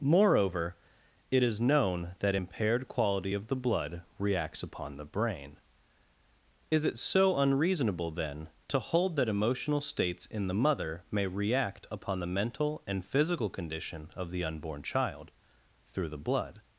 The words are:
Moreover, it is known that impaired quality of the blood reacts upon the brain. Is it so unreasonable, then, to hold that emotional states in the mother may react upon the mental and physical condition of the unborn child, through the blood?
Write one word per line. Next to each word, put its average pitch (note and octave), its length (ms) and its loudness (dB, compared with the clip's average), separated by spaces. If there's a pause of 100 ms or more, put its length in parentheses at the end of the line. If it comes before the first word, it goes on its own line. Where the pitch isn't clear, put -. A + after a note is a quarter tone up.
Moreover, A2 720 4 (520)
it B2+ 140 4
is A2+ 180 2
known F#2+ 600 2
that G2 160 2
impaired A2 520 0
quality G2 480 0
of G2+ 140 -2
the C3+ 80 0
blood F2 480 0 (160)
reacts F#2 420 0
upon D2 360 -6
the D2+ 80 -8
brain. D2+ 560 -4 (1080)
Is D#3 160 2
it D3+ 140 0
so F#3+ 400 2
unreasonable, C3+ 720 2
then, D#2 380 -4 (180)
to C3+ 140 0
hold F3 340 0
that C3 140 2
emotional A#2 520 0
states - 460 -2
in G2+ 220 -4
the F#2 60 0
mother F#2+ 580 0
may G2+ 160 0
react G#2 640 -2
upon G2 260 -4
the F2+ 80 -2
mental A#2+ 640 -2
and G2 160 -2
physical D3+ 440 0
condition D#2+ 680 -6
of F2 160 -6
the F2+ 100 -2
unborn D#2+ 400 -4
child, D#2 480 -4 (540)
through F2 240 -4
the D2 100 -6
blood? E2+ 440 -4 (160)